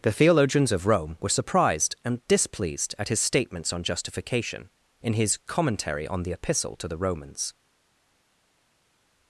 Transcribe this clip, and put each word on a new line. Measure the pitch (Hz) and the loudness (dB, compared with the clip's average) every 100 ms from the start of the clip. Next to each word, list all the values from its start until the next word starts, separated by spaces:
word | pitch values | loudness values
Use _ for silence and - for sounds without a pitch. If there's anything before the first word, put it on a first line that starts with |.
The | 110 | 0
theologians | - 156 160 139 147 131 | 6 6 8 6 4 2
of | 95 95 | 2 2
Rome | 104 78 82 | 2 0 -6
were | 98 - | 0 0
surprised | - 185 143 80 - - | 2 2 4 2 -2 -4
and | 120 120 - | -4 -4 2
displeased | 196 - - 90 71 - - | 2 2 -2 -4 -2 -6 -6
at | 101 | -2
his | 110 | 0
statements | - 147 - 87 - | 2 2 0 -6 -4
on | 87 | -4
justification | 87 87 - - - 123 - - - _ _ _ | -2 -4 -4 -8 -4 -4 -4 -10 -14 _ _ _
in | 117 | -2
his | 110 107 - | 0 0 0
Commentary | - - 156 104 82 73 76 | -2 0 0 -2 -4 -6 -4
on | 92 | -4
the | 87 | -4
Epistle | 85 - 160 - 57 | -4 -2 -2 -4 -8
to | 85 | -8
the | 80 | -2
Romans. | 92 82 71 71 - _ _ _ _ _ _ _ _ _ _ _ _ _ _ _ _ _ | -2 -2 -8 -10 -10 _ _ _ _ _ _ _ _ _ _ _ _ _ _ _ _ _